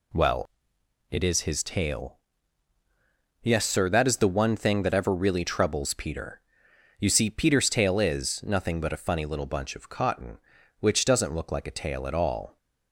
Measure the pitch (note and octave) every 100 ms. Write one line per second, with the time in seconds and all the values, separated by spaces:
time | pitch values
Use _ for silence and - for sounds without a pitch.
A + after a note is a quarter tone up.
0 | _ E2+ D2 A#1+ - _ _ _ _ _
1 | _ F2 F2+ E2+ - D2+ - - D#2 C#2
2 | - _ _ _ _ _ _ _ _ _
3 | _ _ _ _ A#2 A2+ - - F#2 G#2+
4 | C3 - G#2 F#2 A2 G#2+ G#2+ G2+ F#2 F#2+
5 | G2 F2+ G2 F2+ - - F2+ D2+ C#2 -
6 | D#2 C#2+ - - _ _ _ _ _ _
7 | G2+ - A2 - D#3+ C#3 - - F#2+ G2
8 | G2 C#2 - - - G2 F2+ E2 D#2+ D#2
9 | - E2+ D2+ D2+ C#2 D2 C#2 - - -
10 | B2+ - - A2 _ _ _ _ G#2+ -
11 | - B2+ E2+ E2 - D2 C#2 - D#2 C2
12 | C2+ D#2+ D#2+ A1+ G1+ _ _ _ _